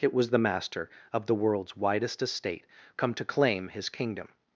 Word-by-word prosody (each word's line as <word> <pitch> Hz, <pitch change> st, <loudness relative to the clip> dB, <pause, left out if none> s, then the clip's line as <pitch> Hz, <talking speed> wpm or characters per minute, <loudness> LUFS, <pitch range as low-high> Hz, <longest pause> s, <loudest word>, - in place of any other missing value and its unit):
It 140 Hz, -, +4 dB
was 125 Hz, -2 st, +3 dB
the 125 Hz, -, +7 dB
master 105 Hz, -6 st, 0 dB, 0.2 s
of 110 Hz, -3 st, -1 dB
the 115 Hz, -, +5 dB
world's 105 Hz, -4 st, 0 dB
widest 100 Hz, +1 st, +1 dB
estate -, -, -2 dB, 0.3 s
come 125 Hz, -2 st, +1 dB
to -, -, -5 dB
claim 105 Hz, -10 st, +3 dB
his 100 Hz, -4 st, -6 dB
kingdom! 105 Hz, -9 st, -4 dB
110 Hz, 185 wpm, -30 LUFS, 100-120 Hz, 0.3 s, the